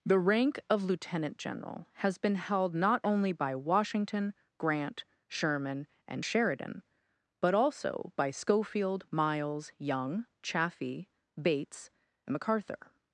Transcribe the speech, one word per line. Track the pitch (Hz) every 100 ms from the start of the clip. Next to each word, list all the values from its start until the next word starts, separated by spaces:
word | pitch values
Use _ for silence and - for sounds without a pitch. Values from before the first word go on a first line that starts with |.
The | - 190
rank | 180 220 269 - -
of | 214
Lieutenant | 190 175 - 175 151 -
General | - - - - - -
has | 196 185
been | 208
held | 196 170 196 185
not | 165 196 247
only | 208 208 196
by | 175 139
Washington, | 131 143 190 208 214 208 208 202 - _ _
Grant, | 165 151 147 - - _ _
Sherman, | - 160 147 139 139 147 _ -
and | -
Sheridan, | - 220 220 139 - - _ _ _ _ _ _
but | 180
also | 196 277 - - - -
by | - 139
Schofield, | - - 208 208 208 190 190 -
Miles, | 160 151 151 147 151 151 _
Young, | 143 131 131 190 233 _
Chaffee, | - 170 170 - 127 135 180 _ _ -
Bates, | 151 143 - - - _ _ _ -
and |
MacArthur. | 139 - 220 - - - _ _